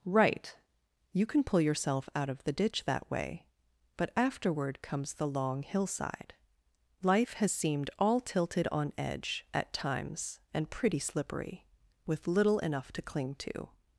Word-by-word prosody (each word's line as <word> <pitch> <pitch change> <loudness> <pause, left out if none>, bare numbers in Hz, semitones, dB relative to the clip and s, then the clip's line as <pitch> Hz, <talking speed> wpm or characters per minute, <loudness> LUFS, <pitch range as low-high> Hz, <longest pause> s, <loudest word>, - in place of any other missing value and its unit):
"Right! 210 +3 +4 0.5
You 200 +3 +3
can 295 +3 +4
pull 185 -9 +4
yourself 145 -3 +1
out 140 - 0
of 135 +1 -6
the 150 - 0
ditch 205 +10 +1
that - - -1
way; - - -4 0.5
but - - 0
afterward 175 - +1
comes 140 -1 -4
the 155 - -2
long 135 -1 -1
hillside. 195 +5 -3 0.7
Life 195 +6 +5
has 205 -4 +2
seemed 145 -5 +1
all 220 +5 +5
tilted 175 -6 0
on 150 -1 -1
edge, 70 - -3
at - - -1
times, - - -3
and 155 +1 -1
pretty 215 - +1
slippery, 155 +6 -4 0.4
with 160 0 -3
little 210 +4 +5
enough 140 -5 -3
to - - -5
cling 140 -2 -4
to." - - -8
160 Hz, 150 wpm, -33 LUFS, 140-200 Hz, 0.7 s, Life